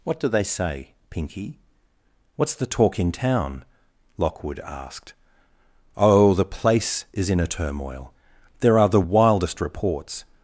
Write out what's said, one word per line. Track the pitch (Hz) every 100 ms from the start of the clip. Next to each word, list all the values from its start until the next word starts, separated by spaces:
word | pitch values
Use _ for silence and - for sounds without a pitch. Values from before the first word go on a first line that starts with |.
"What | - 160
do | 139
they | 107
say, | 98 - 87 69 65 _ _
Pinky? | - 76 95 104 147 _ _ _ _ _ _ _
What's | - 143
the | -
talk | 123 - 107 -
in | 87
town?" | - 127 127 71 67 - _ _ _ _ -
Lockwood | 80 - 73 69
asked. | - 69 67 - - _ _ _ _ _ _ _ _
"Oh, | - 104 101 101
the | 92
place | 95 - 117 117 - - -
is | 104 92
in | 90
a | 82
turmoil. | - 76 71 67 65 65 _ _ _ _ _
There | 120 110
are | 104
the | 101
wildest | 85 104 113 101 85 -
reports. | 78 - 101 73 - - - _